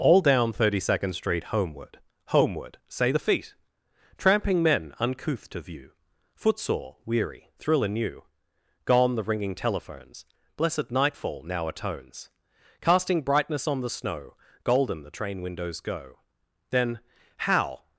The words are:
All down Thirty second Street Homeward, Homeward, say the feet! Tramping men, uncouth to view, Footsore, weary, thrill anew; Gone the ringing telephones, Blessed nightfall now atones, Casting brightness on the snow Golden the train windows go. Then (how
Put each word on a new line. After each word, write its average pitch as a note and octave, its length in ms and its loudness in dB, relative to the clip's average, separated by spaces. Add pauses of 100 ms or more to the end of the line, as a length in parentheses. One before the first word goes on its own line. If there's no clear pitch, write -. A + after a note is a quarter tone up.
All E3 200 8
down B2+ 300 4
Thirty G#2 280 4
second F#2+ 340 0
Street F2 300 -2
Homeward, D#2+ 560 -4 (300)
Homeward, F#2 580 0
say B2+ 240 0
the C#3+ 100 0
feet! - 340 -2 (600)
Tramping G3 460 2
men, G#2+ 360 0
uncouth B2+ 520 -4
to F#2 100 -8
view, D2+ 300 -12 (460)
Footsore, D#2 680 -2
weary, G2 540 -4
thrill D3 260 0
anew; G2 380 -4 (640)
Gone B2+ 300 4
the G#2+ 80 -4
ringing G#2 300 -2
telephones, - 720 -6 (320)
Blessed D3+ 340 -2
nightfall A#2+ 540 -2
now E2+ 240 -4
atones, D#2 600 -8 (500)
Casting F3+ 400 2
brightness C#3+ 480 0
on C3+ 140 -2
the B2 80 -4
snow D2+ 460 -6 (280)
Golden A#2+ 380 0
the C#2+ 80 -16
train G2 320 -6
windows F2 400 -6
go. C#2 380 -8 (500)
Then A#2+ 300 0 (360)
(how C3 460 -2 (180)